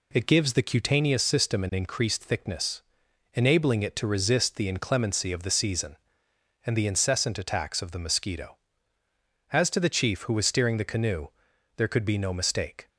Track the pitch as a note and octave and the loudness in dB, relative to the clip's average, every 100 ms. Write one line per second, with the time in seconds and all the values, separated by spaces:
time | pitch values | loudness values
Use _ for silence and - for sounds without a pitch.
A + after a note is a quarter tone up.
0 | _ C3 - D#3+ D3 B2+ - B2 - C#3+ | _ -2 4 4 4 0 2 0 2 2
1 | D3 B2+ - C#3+ - G#2 F#2+ F#2+ F#2 - | 4 2 2 2 2 0 0 -2 -4 -2
2 | A2+ - - A2+ - E2 - - _ _ | -2 -2 -2 -4 -2 -4 -6 -6 _ _
3 | _ _ _ - B2 E3 D3+ A2 G2+ - | _ _ _ 2 4 6 4 2 0 -2
4 | G#2+ G2+ F#2+ B2 - - G2 F#2+ - C3 | 0 0 2 2 2 -2 -4 -4 -2 0
5 | A2 - F#2+ F2 F#2 - A2 F2+ D#2 D2+ | 0 -2 -4 -4 -2 -2 0 -2 -6 -14
6 | _ _ _ _ _ _ - A2 G#2 F#2+ | _ _ _ _ _ _ -2 0 0 0
7 | - C3 A#2+ G#2 F#2+ F#2+ D2+ - F2+ F2+ | 0 0 -2 -4 -4 -4 -4 -6 -8 -8
8 | E2 - G2+ D#2+ B1+ - _ _ _ _ | -2 -2 -2 -8 -10 -18 _ _ _ _
9 | _ _ _ _ _ D3 F3 G3 F3 - | _ _ _ _ _ 0 2 2 0 2
10 | A#2+ F#2+ - A2 G2+ - A#2+ A2 G#2+ A2+ | 0 -2 -2 0 2 2 2 0 -2 0
11 | A2+ F2 C#2+ _ _ _ _ - A2+ B2 | 0 -2 -6 _ _ _ _ -2 0 0
12 | G#2 G#2 G2 F2+ - - D2+ - - | 0 0 -2 -2 -2 -2 -4 -10 -20